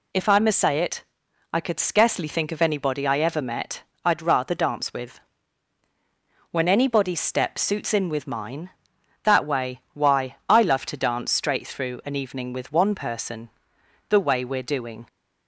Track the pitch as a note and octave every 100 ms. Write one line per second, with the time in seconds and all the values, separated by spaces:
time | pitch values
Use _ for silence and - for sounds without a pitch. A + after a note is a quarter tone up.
0 | _ F#3+ G#3+ G3+ A3 G#3 E3+ C#3+ E3+ -
1 | _ _ _ _ _ E3 - D#3+ - -
2 | A3+ - D3+ - D#3 D#3 E3 D3 C#3 C3
3 | C#3 C#3+ D#3+ D#3+ B2+ A#2+ - - _ _
4 | F3 D#3+ E3 C#3 B2+ E3+ D3+ A#2+ - B2
5 | A#2+ - _ _ _ _ _ _ _ _
6 | _ _ _ _ _ E3+ D#3 G#3+ C4 A3
7 | F#3 F3 - - C3 - - G#3 - G#3
8 | F#3 D3+ C#3 A#2 G#2 C#3 F3+ _ _ _
9 | _ _ - G#3 D3+ C3+ B2+ B2 _ D3
10 | D3 C#3 C3 - - A3 G3 C3+ - C3+
11 | B2+ A#2+ - - - C3+ - - B2+ B2
12 | C#3+ C#3+ C3 C3 B2 B2+ B2 D#3+ G3+ G3+
13 | C3+ A#2 - A2+ A#2 _ _ _ _ _
14 | _ G#3 D3 B2+ B2 C3 B2+ C#3 A#2 A2+
15 | A#2 _ _ _